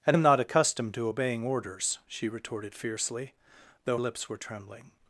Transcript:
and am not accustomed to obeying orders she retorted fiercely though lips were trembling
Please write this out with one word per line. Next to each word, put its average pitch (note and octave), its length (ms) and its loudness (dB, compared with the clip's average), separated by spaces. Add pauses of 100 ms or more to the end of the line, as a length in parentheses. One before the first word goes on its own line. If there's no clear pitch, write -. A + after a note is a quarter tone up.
and D3+ 120 6
am E3 120 6
not C#3+ 180 8
accustomed A#2+ 540 2
to A#2 140 -2
obeying A#2 380 0
orders A2 640 -4
she - 220 -6
retorted G#2+ 460 -8
fiercely A#2+ 600 -6 (500)
though B2 140 0
lips A#2+ 320 -4
were G#2+ 80 -6
trembling G2+ 540 -14 (180)